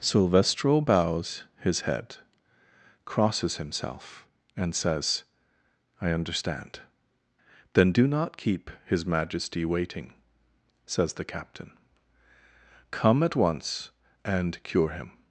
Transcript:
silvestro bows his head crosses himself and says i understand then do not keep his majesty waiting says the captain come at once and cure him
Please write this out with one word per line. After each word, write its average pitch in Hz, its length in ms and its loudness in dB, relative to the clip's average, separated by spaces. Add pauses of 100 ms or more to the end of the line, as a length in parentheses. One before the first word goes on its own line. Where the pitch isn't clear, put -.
silvestro 98 760 4
bows 87 600 2 (160)
his 87 220 -2
head - 360 -4 (880)
crosses 107 520 0
himself - 680 -10 (320)
and 87 160 -2
says - 520 -2 (760)
i 90 80 0
understand 82 720 -4 (920)
then 92 180 8
do 120 160 4
not 147 280 -2
keep - 360 -4 (120)
his 87 220 -2
majesty 85 580 -2
waiting 85 520 -4 (720)
says - 260 0
the 90 100 -8
captain - 540 -14 (1120)
come 117 320 4
at 165 140 0
once 85 560 -2 (340)
and 90 380 -2
cure 80 260 2
him 78 300 -12 (120)